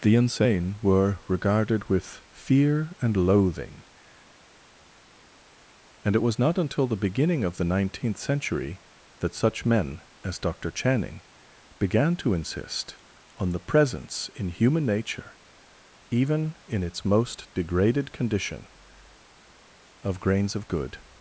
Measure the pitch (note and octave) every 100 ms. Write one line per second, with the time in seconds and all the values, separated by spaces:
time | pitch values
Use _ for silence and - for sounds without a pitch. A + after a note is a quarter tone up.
0 | G#2+ A#2 B2 - - F#2+ F2+ G#2 G2+ F#2+
1 | G2 F#2+ - F#2 G2+ G#2+ G#2+ A2 - F#2
2 | - - - - - C3+ C#3+ D3+ D#3 -
3 | A#2 G2+ F2+ G2+ F#2 D#2 A#1+ - - -
4 | - - - - - - - - - -
5 | - - - - - - - - - -
6 | G#2 G#2+ A#2 A2 C3 F3 D3+ - B2+ G#2
7 | G2 G#2 D#3+ E3 F#2+ - F2 F#2 F#2+ -
8 | A#2 G#2 - C#3+ - D2 C2+ G2 - -
9 | - - F2 - A2+ - A#2 A#2 D2 D2
10 | - _ F#2+ F2+ E2+ - E2 - D3 C3
11 | A#1+ F2+ - - - - - - F#2+ A2
12 | D3+ F3 B2+ F2 D2+ - - - - -
13 | - - - - F#2 F2 - D3+ D3 D2
14 | A#1+ - - - F#2 F2 A#2 D#3+ C3+ G#2
15 | - - - - - - - - - -
16 | - A#2 C3+ D#3 D#3 - - G#2+ F2 -
17 | F#2+ G#2 A#2+ - - - E2+ F2+ G#2 C3
18 | C#3 - A#2 G#2 - A1+ - - - -
19 | - - - - - - - - - -
20 | G2+ F#2 F#2+ G2 G2+ G#2 - E2+ C2 -
21 | - -